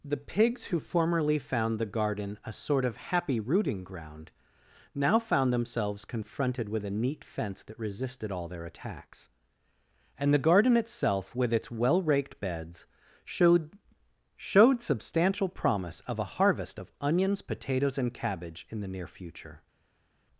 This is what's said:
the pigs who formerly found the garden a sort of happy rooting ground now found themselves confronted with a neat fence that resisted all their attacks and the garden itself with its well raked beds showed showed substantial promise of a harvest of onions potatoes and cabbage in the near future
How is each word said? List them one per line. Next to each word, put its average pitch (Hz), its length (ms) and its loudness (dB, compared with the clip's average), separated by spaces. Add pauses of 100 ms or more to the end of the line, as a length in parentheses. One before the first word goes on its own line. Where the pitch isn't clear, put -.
the 143 140 -2
pigs 226 480 0
who 175 140 0
formerly 165 580 2
found 113 400 0
the 110 80 0
garden 104 580 -2
a 113 80 -8
sort 135 340 0
of 117 120 -2
happy 151 420 -2
rooting 120 440 0
ground 80 480 -12 (640)
now 147 240 2
found 135 340 2
themselves 107 520 -2
confronted 123 640 -4
with 104 140 -2
a 101 60 -4
neat 117 340 -2
fence 104 400 -6
that - 140 -16
resisted 110 540 -6
all 90 160 -4
their 85 180 -8
attacks - 640 -12 (880)
and 143 160 4
the 143 60 4
garden 196 360 6
itself 113 600 0
with 120 180 2
its 113 160 0
well 120 320 2
raked 143 380 0
beds 82 480 -6 (380)
showed 170 520 4 (580)
showed 240 460 6
substantial 170 680 0
promise 98 600 -2
of 113 100 -2
a 104 220 -4
harvest 143 400 2
of 95 200 -12
onions 185 440 0
potatoes 135 560 -2
and 123 120 0
cabbage 87 600 -6
in 110 80 -6
the 101 80 -4
near 92 200 -6
future 80 540 -14 (800)